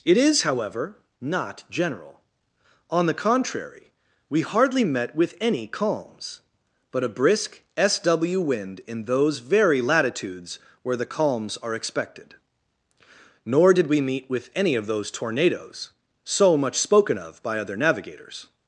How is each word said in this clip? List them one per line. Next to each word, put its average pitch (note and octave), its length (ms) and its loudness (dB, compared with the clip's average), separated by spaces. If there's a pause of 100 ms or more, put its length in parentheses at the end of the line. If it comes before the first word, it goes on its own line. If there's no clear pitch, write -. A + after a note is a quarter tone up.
It F3 140 4
is, C#4+ 240 4
however, B2 560 -4 (240)
not C3+ 480 -6
general. A2 520 -6 (680)
On F3 160 2
the D#3+ 80 2
contrary, G3 800 -2 (380)
we D#3 120 0
hardly A#3+ 420 2
met B2+ 320 -2
with D#3 260 0
any F3 260 -2
calms; - 720 -6 (540)
but B2+ 100 -2
a B2 60 -2
brisk D3 540 0 (140)
S G3 220 2
W E3+ 400 0
wind G#2 480 -4
in A2+ 200 -8
those C#3 320 0
very D3+ 420 2
latitudes A#2 800 -2 (220)
where B2+ 120 -2
the A#2+ 100 -4
calms A#2 600 -2
are A2+ 100 -6
expected. - 600 -8 (1080)
Nor D#3+ 280 6
did F3 160 4
we D3 120 4
meet C3 300 -4
with B2 240 -4
any E3+ 220 0
of G#2+ 100 -2
those G#2+ 240 -4
tornadoes, B2 760 -4 (340)
so F3+ 340 4
much C3+ 200 0
spoken G3 420 4
of E2 240 -16
by A2 160 -4
other G#2 160 -6
navigators. G2+ 720 -2 (220)